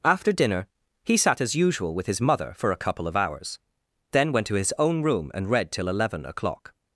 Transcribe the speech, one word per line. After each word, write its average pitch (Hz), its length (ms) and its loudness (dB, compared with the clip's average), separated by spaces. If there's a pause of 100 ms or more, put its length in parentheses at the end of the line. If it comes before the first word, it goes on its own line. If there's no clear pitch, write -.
After 185 280 4
dinner 104 360 2 (360)
he 226 140 2
sat 143 240 2
as 123 140 -2
usual 151 380 0
with 90 140 -4
his 101 140 -2
mother 120 360 0
for 107 140 0
a 90 60 -2
couple 87 300 -4
of 82 80 -6
hours, 87 440 -4 (520)
then 143 200 2
went 113 160 0
to 104 80 -2
his 98 220 0
own 160 260 2
room 107 300 0
and 98 160 -4
read 110 220 0
till 92 160 -4
eleven 95 380 -2
o'clock. - 480 -6 (220)